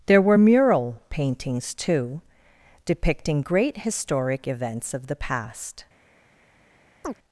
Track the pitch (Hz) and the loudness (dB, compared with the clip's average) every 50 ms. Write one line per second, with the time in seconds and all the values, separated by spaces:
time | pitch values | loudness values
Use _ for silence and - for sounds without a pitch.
0 | _ - 196 196 190 208 208 208 208 220 233 254 269 254 196 135 123 120 120 - | _ 6 4 6 6 6 6 6 8 8 6 6 6 4 4 2 0 -4 -8 -12
1 | _ _ - 156 143 135 127 - - 139 123 123 - - - - - - 170 143 | _ _ -6 -4 -2 -2 -4 -4 -6 -6 -6 -6 -6 -8 -12 -8 -2 0 0 0
2 | 123 120 135 160 _ _ _ _ _ _ _ _ _ _ _ _ _ - 170 - | -2 -4 -8 -12 _ _ _ _ _ _ _ _ _ _ _ _ _ -4 -4 0
3 | - 175 156 - - 170 151 147 131 - 175 190 240 294 - 208 - 226 - - | 0 0 0 0 -2 -2 -2 -2 -2 0 0 0 0 0 -4 -6 -8 -6 -6 -6
4 | - - 151 135 127 131 131 131 - 135 131 120 123 117 110 117 - - - 131 | -6 -4 -2 -2 -2 -2 -4 -4 -4 -8 -6 -6 -6 -6 -6 -8 -8 -8 -10 -10
5 | 131 131 143 _ - - 135 123 107 110 - - - - - - - _ _ _ | -8 -8 -8 _ -6 -6 -6 -6 -6 -10 -14 -16 -16 -16 -16 -18 -20 _ _ _
6 | _ _ _ _ _ _ _ _ _ _ _ _ _ _ _ _ _ _ _ _ | _ _ _ _ _ _ _ _ _ _ _ _ _ _ _ _ _ _ _ _
7 | - 320 - _ _ _ | -12 -12 -12 _ _ _